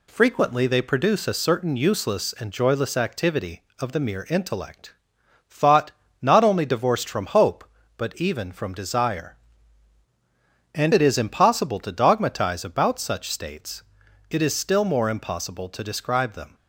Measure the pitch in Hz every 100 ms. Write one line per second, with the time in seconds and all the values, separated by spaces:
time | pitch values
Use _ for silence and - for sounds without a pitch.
0 | _ - 240 - - 123 127 127 123 131
1 | 190 214 - 107 - 180 175 123 156 214
2 | - 98 - - 110 - 123 139 135 127
3 | 113 - 170 151 90 80 _ _ 127 156
4 | 127 95 - 175 185 104 76 - - _
5 | _ _ _ _ _ - 147 151 - _
6 | _ _ 131 180 220 185 139 123 127 117
7 | - 113 95 214 143 - - _ _ -
8 | 113 - 180 143 92 90 101 92 95 120
9 | 120 90 - - _ _ _ _ _ _
10 | _ _ _ _ _ _ _ - 156 160
11 | 147 127 110 - 196 233 156 101 - 92
12 | 131 214 160 - 95 87 92 131 190 254
13 | - 98 - - 76 76 - - _ _
14 | _ _ _ 160 156 - - 196 208 135
15 | 110 107 - 87 - 90 92 - 107 101
16 | - 127 127 - - _